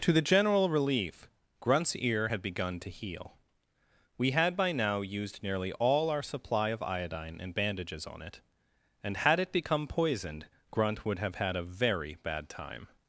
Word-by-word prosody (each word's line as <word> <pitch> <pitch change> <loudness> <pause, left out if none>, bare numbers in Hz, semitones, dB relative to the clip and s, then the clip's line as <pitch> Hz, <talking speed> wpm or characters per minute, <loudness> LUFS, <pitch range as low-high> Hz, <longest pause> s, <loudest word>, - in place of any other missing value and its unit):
To 175 - +5
the 160 -1 +5
general 195 +2 +5
relief, 140 - 0 0.3
Grunt's 145 +7 +3
ear 110 -3 +1
had 110 -4 -3
begun 90 -2 -4
to 100 +2 -10
heal; 90 -1 -10 0.8
we 130 +2 +2
had 170 +4 +4
by 190 -2 +2
now 105 -7 +1
used 100 +1 -6
nearly 95 -1 -3
all 145 +7 +3
our 150 -1 0
supply 115 -7 -1
of 115 - -4
iodine 80 -3 -5
and 90 -1 -9
bandages 90 -6 -2
on - - -13
it, - - -13 0.6
and 100 -1 -4
had 155 +4 +6
it 185 - -1
become 155 -4 0
poisoned 95 - -2 0.3
Grunt 110 -1 0
would 105 -4 -2
have 105 -4 -3
had 95 -3 -1
a 85 - -4
very 90 -5 -1
bad 75 -2 -4
time. - - -11
105 Hz, 175 wpm, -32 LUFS, 90-145 Hz, 0.8 s, had